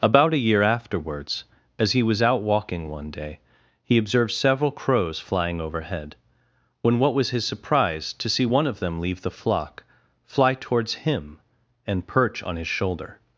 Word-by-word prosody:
About 140 +8 +7
a - - +4
year 110 -6 +4
afterwards, 100 -10 -2 0.3
as 110 -3 +3
he 125 - +4
was 115 -1 +2
out 120 0 +4
walking 105 -6 -1
one 75 0 -9
day, 75 0 -9 0.5
he 120 - +4
observed 115 +1 +2
several 135 +4 +2
crows 100 - 0
flying 85 -3 -2
overhead; 80 -1 -7 0.7
when 115 0 +4
what 140 +4 +3
was 135 -3 +1
his 120 -3 -1
surprise 100 -7 0
to - - -5
see 120 +3 +2
one 130 +6 +3
of 130 -9 -3
them 85 -4 -4
leave 90 +1 -4
the - - -5
flock, - - -3 0.4
fly 130 -1 +3
towards 120 -3 -2
him, 75 - -3 0.4
and 95 -4 -3
perch 125 -3 +1
on 90 - -5
his 85 0 -5
shoulder! 90 -5 -3
105 Hz, 170 wpm, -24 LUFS, 85-120 Hz, 0.7 s, About